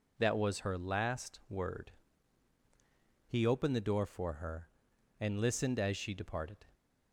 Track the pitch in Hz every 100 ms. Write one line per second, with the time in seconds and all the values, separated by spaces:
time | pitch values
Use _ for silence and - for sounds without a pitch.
0 | _ _ 110 107 104 98 101 90 92 98
1 | 113 127 - - - 95 87 90 - -
2 | _ _ _ _ _ _ _ _ _ _
3 | _ _ _ 120 113 135 156 123 104 104
4 | 101 - 87 78 85 80 82 _ _ _
5 | _ _ 107 101 117 - 131 120 98 98
6 | - 92 87 85 80 104 - _ _ _
7 | _